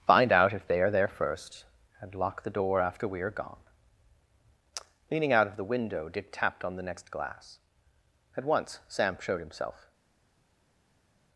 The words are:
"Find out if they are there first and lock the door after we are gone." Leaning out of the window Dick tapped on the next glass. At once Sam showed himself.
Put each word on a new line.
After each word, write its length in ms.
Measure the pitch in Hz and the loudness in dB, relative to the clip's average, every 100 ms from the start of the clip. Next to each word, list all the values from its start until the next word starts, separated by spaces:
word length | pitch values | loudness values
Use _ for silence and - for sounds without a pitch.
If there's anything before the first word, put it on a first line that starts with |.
"Find 260 | - 95 123 | 6 6 8
out 220 | 92 98 | 6 6
if 140 | 98 - | 2 -2
they 140 | 87 | 2
are 100 | 95 | 2
there 160 | 101 101 | 2 0
first 580 | - 71 78 - - - _ _ _ | -2 -4 -4 -10 -20 -20 _ _ _
and 140 | 98 | -14
lock 280 | 95 92 - | -4 -4 -4
the 60 | 110 | -6
door 320 | 101 95 95 | -2 0 2
after 260 | 90 - 107 | 0 -2 -6
we 140 | 92 | -4
are 80 | 95 | -6
gone." 300 | - - - _ _ _ _ _ _ _ _ _ _ _ - - _ _ | -6 -12 -14 _ _ _ _ _ _ _ _ _ _ _ -16 -16 _ _
Leaning 200 | 156 151 | -2 4
out 140 | 117 | 6
of 120 | 104 104 | 4 0
the 120 | 98 | -4
window 400 | 123 110 87 80 | -2 -2 -4 -6
Dick 200 | 101 92 | -8 -10
tapped 320 | - 104 - | -2 -2 -2
on 120 | 92 | -8
the 80 | 92 | -6
next 280 | 92 87 - | -8 -10 -12
glass. 480 | 76 71 - - - _ _ _ _ _ _ _ | -10 -10 -12 -20 -20 _ _ _ _ _ _ _
At 100 | - | -8
once 340 | 135 139 - - _ | -2 -2 -2 -16 _
Sam 300 | - 101 87 | -2 -2 -2
showed 220 | - 90 | -6 -6
himself. 460 | 78 - - - _ _ _ _ _ _ _ _ _ _ _ _ _ _ _ | -6 -8 -10 -10 _ _ _ _ _ _ _ _ _ _ _ _ _ _ _